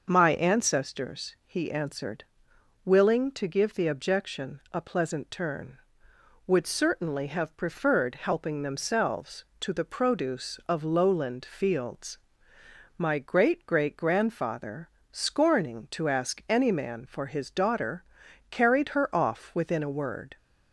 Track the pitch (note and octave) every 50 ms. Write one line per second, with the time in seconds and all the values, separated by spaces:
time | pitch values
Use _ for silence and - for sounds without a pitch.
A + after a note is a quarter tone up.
0 | _ - F3+ F3+ F3 D#3+ D3 - E3 F3+ G3 A#3+ - - - C#3 C3 - - -
1 | C3 - - - - - - _ _ _ - F#3 D3+ - - D3+ D3+ C#3+ - -
2 | - G2+ A2 - - _ _ _ _ _ _ _ _ _ _ _ _ F#3 F#3+ G3
3 | G3 G#3 A3+ B3 C4 C4+ - - G#3+ F3 - G3 G#3 G#3 - - F3 D#3 D3 C3+
4 | - F#3 F#3+ G3 - - - - C3+ C3 D3 C3+ _ _ - E3+ - - - F3+
5 | E3 D#3 - D3 - _ - - F3+ D#3 C#3 - - C3 C3+ - _ _ _ _
6 | _ - _ _ _ _ - _ _ - F#3 F3+ E3 - - - D4+ D#4+ - _
7 | F3 E3 C#3+ C#3 C#3 C#3 D3 F3+ D#3+ - _ - F#3 E3 - - - C#4+ C4+ F3
8 | B2+ B2 - - - G3 F3+ - - D#3+ D3+ D3 C#3+ C#3+ C3+ - - - A3+ A3+
9 | G3+ D3 A2 - - - - - - _ _ _ - - F3 - D#3+ _ - -
10 | B3+ B3+ B3 F3 D3 C3 C3 B2+ - - - - _ - F3 D#3 D3+ D#3 E3 E3+
11 | F3+ G3 F#3+ E3 C#3+ B2 B2 B2+ - - - - G3 G3 F3+ C#3 B2 A#2 - _
12 | - - - _ _ _ _ _ _ _ _ - - - - - - _ _ -
13 | E3+ D#3 D3+ C#3+ - - - F3 G#3 D#4 F4 - _ - E3+ D#3 D3 D3 - -
14 | E3+ D#3+ F3 G3 A3 A3+ - - C#3 A#2 A2+ A#2+ - G#2+ G#2 D3 E3 _ _ _
15 | _ _ _ - - - - - D4+ E4+ D#4+ A#3 E3 B2+ A#2 A#2 - - - -
16 | D#3+ D3 C3+ C3 B2+ - - - - - G#3+ A#3+ C4+ B3 G3 D3 B2+ B2 A#2 A2+
17 | B2+ - - - C#3 C3+ - D3 C3 - _ - F#3 A3 A#3+ G#3+ A#2 A2 D3 F3+
18 | _ _ _ _ - - - _ _ _ - - A#3+ A#3 B3+ C#4 D4 - - C#4
19 | D4 - - F3 D3+ A#2 A2+ - - - _ E3+ E3 - F3 D#3 D3+ C#3+ C#3 D3
20 | C#3+ B2+ G#2 - - C3+ - _ _ _ _ _ _ _